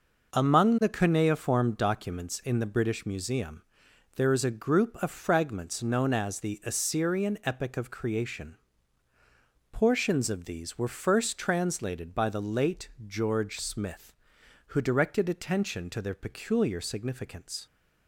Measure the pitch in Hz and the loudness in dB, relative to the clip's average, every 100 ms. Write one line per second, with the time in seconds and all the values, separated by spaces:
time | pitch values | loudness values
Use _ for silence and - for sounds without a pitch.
0 | _ _ _ 131 139 151 214 233 214 - | _ _ _ 0 6 6 6 4 2 4
1 | 175 160 160 156 - 123 120 107 104 107 | 4 6 4 2 2 2 2 2 0 0
2 | - 87 87 - 135 120 110 117 113 110 | -4 -8 -8 -8 -2 -2 0 2 2 0
3 | 107 98 92 131 80 78 _ _ _ _ | -4 -4 -4 -4 -4 -10 _ _ _ _
4 | _ - 135 131 127 113 - 165 233 - | _ 0 2 2 0 -4 2 4 4 -2
5 | 175 - - 165 151 101 85 - 117 120 | -6 -4 2 2 2 -6 -8 -4 0 2
6 | 135 120 101 98 107 104 117 - - 156 | 2 2 0 -4 -6 -6 -4 -2 -2 0
7 | 165 185 202 208 - 131 127 127 120 - | 0 0 -2 -2 -4 -4 -4 -4 -6 -6
8 | 123 110 120 - 78 85 _ _ _ _ | -2 -2 -2 -6 -14 -16 _ _ _ _
9 | _ _ _ _ _ _ _ - 220 247 | _ _ _ _ _ _ _ 2 2 4
10 | - 156 117 95 87 82 82 - 123 - | 2 0 0 -4 -6 -10 -10 -4 -4 -2
11 | - 208 226 - - 175 180 - 101 85 | 2 4 2 -4 -2 0 0 -2 -4 -6
12 | 85 104 110 104 104 113 151 185 - - | -6 0 0 0 -2 0 0 0 -14 -16
13 | 104 104 110 110 104 - - - 98 82 | -10 -2 0 0 -2 -6 -8 -6 -6 -8
14 | - _ _ _ - - _ 147 131 127 | -20 _ _ _ -20 -20 _ -2 2 2
15 | 160 - 175 170 - 196 196 95 87 - | 2 0 -2 -4 -2 -2 -2 -4 -6 -6
16 | 98 92 - - - 226 165 87 - 107 | -6 -6 -10 -12 -2 0 2 -2 -6 -6
17 | 123 127 - 90 - - - _ _ _ | -6 -6 -10 -12 -12 -14 -14 _ _ _